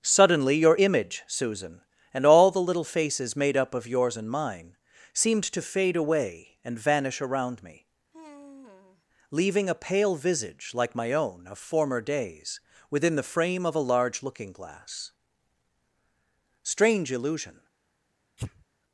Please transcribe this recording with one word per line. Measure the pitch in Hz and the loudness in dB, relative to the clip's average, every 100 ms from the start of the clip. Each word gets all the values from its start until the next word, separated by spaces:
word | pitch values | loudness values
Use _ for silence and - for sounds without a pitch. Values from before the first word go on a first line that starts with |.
Suddenly | - - 190 165 131 151 | 2 6 6 6 2 4
your | 160 | 6
image, | 165 196 156 92 - - | 6 4 2 -2 -10 -10
Susan, | - 123 101 90 87 _ _ _ | -6 -4 -6 -10 -16 _ _ _
and | 135 | 2
all | 139 160 190 | 8 8 8
the | 190 | 4
little | 180 175 | -2 -2
faces | 156 170 151 - 123 | -2 -2 -2 -4 -6
made | 143 143 139 | -2 0 0
up | 131 | 0
of | 127 117 | -4 -2
yours | 123 123 | 0 0
and | 113 110 | -2 -6
mine, | 139 139 90 85 _ _ _ - | -6 -6 -8 -18 _ _ _ -12
seemed | - 226 220 | -2 0 0
to | 175 - | -2 -8
fade | - 190 190 170 | -4 0 0 0
away | 151 156 107 82 - _ | 0 0 0 -8 -20 _
and | 131 117 | -12 -4
vanish | 147 147 135 - | 0 0 0 -6
around | 131 135 127 120 | -4 -4 -4 -8
me, | 90 - _ _ _ 320 311 285 285 277 254 190 190 190 _ _ _ | -16 -20 _ _ _ -20 -20 -20 -20 -20 -20 -20 _ _ _ _ _
leaving | 147 196 190 190 | -2 0 0 -2
a | |
pale | 160 - 196 208 | -4 -2 0 0
visage | 165 165 156 104 - - | 0 -2 -2 -6 -12 -8
like | 120 120 | -4 -2
my | 120 117 | -2 -2
own | 147 131 87 87 | -2 -2 -6 -18
of | 101 | -18
former | - 160 147 123 | -4 -2 0 -2
days | 110 143 104 78 - - _ _ _ | -4 -4 -6 -10 -16 -16 _ _ _
within | 147 170 | 0 0
the | 151 | 0
frame | - 170 170 185 | -2 -2 -2 -2
of | 175 | -2
a | 156 | -2
large | 131 123 123 - | 0 2 0 -4
looking | 135 - 101 | -10 -12 -16
glass. | 90 85 78 - - - _ _ _ _ _ _ _ _ _ _ _ _ _ _ _ | -14 -18 -18 -18 -16 -16 _ _ _ _ _ _ _ _ _ _ _ _ _ _ _
Strange | - - 220 214 139 | -10 2 2 2 -2
illusion! | 127 135 160 - - _ _ _ _ _ _ _ _ - _ _ _ _ | -4 -4 -6 -10 -18 _ _ _ _ _ _ _ _ -12 _ _ _ _